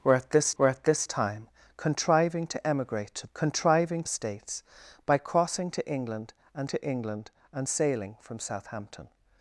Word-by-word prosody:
were 130 Hz, -, +8 dB
at 130 Hz, 0 st, -3 dB
this 150 Hz, -1 st, +6 dB
were 135 Hz, -, +7 dB
at 130 Hz, 0 st, -4 dB
this 155 Hz, -1 st, +4 dB
time 105 Hz, +2 st, -3 dB, 0.3 s
contriving 165 Hz, +2 st, +3 dB
to 155 Hz, -, -5 dB
emigrate 115 Hz, -8 st, -2 dB
to -, -, -7 dB
contriving 165 Hz, +1 st, +3 dB
States 105 Hz, -2 st, -4 dB, 0.4 s
by 145 Hz, -1 st, +6 dB
crossing 175 Hz, +3 st, +1 dB
to 160 Hz, -, -5 dB
England 115 Hz, -5 st, -5 dB, 0.2 s
and 140 Hz, -1 st, -5 dB
to 140 Hz, +2 st, -4 dB
England 110 Hz, -5 st, -5 dB, 0.2 s
and 135 Hz, -1 st, -4 dB
sailing 120 Hz, -11 st, 0 dB
from 115 Hz, -2 st, -12 dB
Southampton. 105 Hz, +1 st, -9 dB
135 Hz, 155 wpm, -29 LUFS, 110-155 Hz, 0.4 s, were